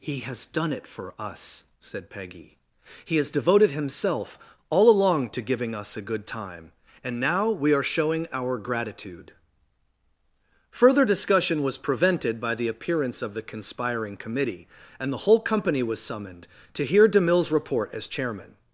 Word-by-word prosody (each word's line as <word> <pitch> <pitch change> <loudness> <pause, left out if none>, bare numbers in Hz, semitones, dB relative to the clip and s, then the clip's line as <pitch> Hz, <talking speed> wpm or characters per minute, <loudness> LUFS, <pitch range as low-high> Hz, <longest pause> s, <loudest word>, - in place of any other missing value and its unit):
"He 140 -4 -6
has 125 -2 -4
done 155 -2 -2
it - - -10
for - - -12
us," - - -3
said - - -9
Peggy. 90 -3 -15 0.5
"He 160 - -1
has 145 -1 +3
devoted 180 +8 +4
himself 140 -1 +1 0.3
all 210 +5 +5
along 190 - +4
to 125 - -3
giving 120 -1 -4
us 105 -1 -3
a 105 -1 -10
good 110 -2 -6
time 90 -8 -8 0.3
and 120 -1 -6
now 180 - +1
we 150 -8 +1
are 140 -1 0
showing 160 +2 0
our 130 -1 -3
gratitude." 105 -6 -8 1.4
Further 270 +3 +5
discussion 190 - +4
was 135 -1 -1
prevented 140 -2 0
by 115 0 -2
the 120 +1 -3
appearance 130 +3 -2
of 105 - -7
the 110 - -7
conspiring 110 0 -4
committee 115 -6 -5 0.3
and 135 +1 -4
the 135 - -6
whole 220 +2 +7
company 200 - -1
was 115 -2 +1
summoned 95 -6 -3 0.2
to - - -3
hear 205 +5 +7
DeMille's 175 -6 +3
report 155 - -1
as - - -5
chairman. - - -5
135 Hz, 160 wpm, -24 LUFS, 115-170 Hz, 1.4 s, whole